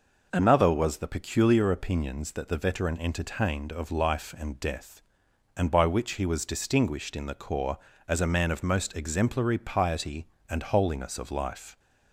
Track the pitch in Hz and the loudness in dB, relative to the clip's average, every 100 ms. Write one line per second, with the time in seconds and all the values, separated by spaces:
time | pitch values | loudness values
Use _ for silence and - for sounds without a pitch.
0 | _ _ _ 175 98 139 90 76 80 - | _ _ _ 4 6 8 6 6 2 0
1 | - 92 - 113 113 117 101 90 - 87 | -8 -8 -2 4 6 6 4 0 0 -2
2 | 71 67 78 - 73 80 95 - 90 82 | -2 -6 -8 -8 -4 -2 -2 0 -2 -2
3 | 85 - 85 - 104 73 76 80 80 82 | -2 -4 -6 -2 -2 -2 -6 -8 -4 0
4 | 80 76 - - 78 69 76 64 - - | 0 0 -6 -8 -8 -4 -6 -6 -14 -20
5 | _ _ _ _ _ - 87 85 82 98 | _ _ _ _ _ -2 2 4 4 2
6 | - - 90 80 - - - 135 107 71 | -2 -4 -2 -2 -4 -8 0 0 0 -2
7 | - - 71 71 - 73 67 71 - _ | -8 -8 -8 -10 -6 -4 -4 -6 -12 _
8 | - 82 85 87 85 80 90 95 - 85 | -4 0 2 2 0 -2 0 0 -2 -8
9 | 78 82 110 - 120 117 - - 87 80 | -4 0 0 0 -2 -2 -2 0 0 0
10 | 78 73 - _ _ 82 - 104 95 73 | -6 -10 -12 _ _ -6 0 2 2 -2
11 | 64 - 67 71 67 - - - _ _ | -6 -10 -6 -4 -4 -8 -18 -20 _ _
12 | _ | _